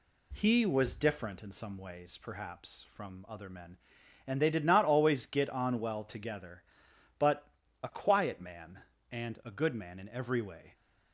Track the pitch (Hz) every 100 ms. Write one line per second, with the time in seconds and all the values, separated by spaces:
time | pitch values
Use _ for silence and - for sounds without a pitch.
0 | _ _ _ - 208 240 214 135 127 -
1 | 147 147 110 92 104 - 107 95 95 90
2 | 90 - - 104 95 90 - - - -
3 | 101 92 92 104 98 92 87 92 _ -
4 | - - - 135 156 160 151 185 151 151
5 | 156 139 - 143 139 131 127 123 110 107
6 | 104 110 110 104 87 87 _ _ _ _
7 | _ _ 147 151 _ _ _ _ - -
8 | - 202 160 87 90 85 80 95 - _
9 | _ 117 117 110 127 110 160 120 90 92
10 | 98 120 117 123 104 80 - _ _ _
11 | _